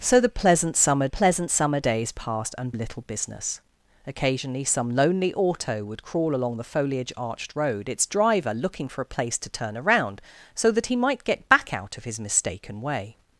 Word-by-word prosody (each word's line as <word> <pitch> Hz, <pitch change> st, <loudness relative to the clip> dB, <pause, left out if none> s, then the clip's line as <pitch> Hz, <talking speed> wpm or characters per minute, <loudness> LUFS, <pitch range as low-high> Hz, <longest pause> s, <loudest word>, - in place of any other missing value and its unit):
So 250 Hz, -, +7 dB
the 245 Hz, 0 st, +3 dB
pleasant 170 Hz, -7 st, +3 dB
summer 140 Hz, -2 st, +6 dB
pleasant 175 Hz, +2 st, +2 dB
summer 145 Hz, -2 st, +3 dB
days 115 Hz, -5 st, -1 dB
passed 110 Hz, -1 st, -5 dB
and 125 Hz, 0 st, -7 dB
little 115 Hz, 0 st, -8 dB
business. 110 Hz, -4 st, -5 dB, 0.5 s
Occasionally 135 Hz, -1 st, -2 dB
some 120 Hz, -3 st, +1 dB
lonely 180 Hz, +7 st, +3 dB
auto 180 Hz, -, -1 dB
would 110 Hz, +2 st, -11 dB
crawl 160 Hz, -5 st, -1 dB
along 120 Hz, -2 st, -2 dB
the 115 Hz, -, -7 dB
foliage 135 Hz, -2 st, -3 dB
arched 120 Hz, +3 st, -8 dB
road, 130 Hz, -8 st, -2 dB
its 125 Hz, -, +2 dB
driver 205 Hz, -, +2 dB
looking 155 Hz, +2 st, -5 dB
for 135 Hz, +1 st, -9 dB
a 130 Hz, -, -8 dB
place 120 Hz, -1 st, -1 dB
to -, -, -9 dB
turn 115 Hz, -1 st, -7 dB
around 100 Hz, -4 st, +2 dB, 0.3 s
so 225 Hz, -1 st, +4 dB
that 230 Hz, 0 st, 0 dB
he 250 Hz, -, -1 dB
might 255 Hz, +1 st, 0 dB
get -, -, -2 dB
back 270 Hz, +1 st, +6 dB
out 100 Hz, +1 st, -7 dB
of -, -, -16 dB
his 115 Hz, -2 st, -7 dB
mistaken 105 Hz, 0 st, -1 dB
way. 120 Hz, -6 st, -6 dB
135 Hz, 190 wpm, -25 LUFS, 115-175 Hz, 0.5 s, So